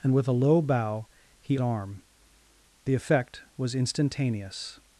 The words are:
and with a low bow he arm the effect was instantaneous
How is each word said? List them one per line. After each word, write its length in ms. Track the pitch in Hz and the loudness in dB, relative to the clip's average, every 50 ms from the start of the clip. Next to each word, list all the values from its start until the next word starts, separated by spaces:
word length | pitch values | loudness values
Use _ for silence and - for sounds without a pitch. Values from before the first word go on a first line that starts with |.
| - | 4
and 100 | 135 131 | 4 4
with 140 | 135 131 | 4 2
a 60 | 135 123 | 2 2
low 280 | 123 135 143 160 170 | 2 4 4 4 4
bow 460 | 156 139 135 120 113 107 107 110 113 - _ - _ _ _ _ | 4 2 0 0 0 -2 -4 -6 -8 -12 _ -20 _ _ _ _
he 160 | _ - 139 135 | _ -2 0 0
arm 420 | 127 123 117 107 98 98 101 95 _ _ _ _ _ _ _ _ _ _ _ _ _ _ _ _ _ | 2 0 0 -2 -4 -8 -12 -14 _ _ _ _ _ _ _ _ _ _ _ _ _ _ _ _ _
the 80 | 139 131 | -2 -2
effect 480 | 120 - - 160 131 123 - - - - _ _ | -2 2 2 2 2 2 -2 -12 -20 -20 _ _
was 160 | - 131 123 123 | -6 -4 -2 0
instantaneous 1040 | 131 127 - - - 147 135 - - 139 127 113 104 98 98 - - - - - - _ _ _ | -2 -2 -2 0 0 -2 0 0 -2 -2 -2 -2 -4 -8 -10 -12 -14 -14 -14 -16 -20 _ _ _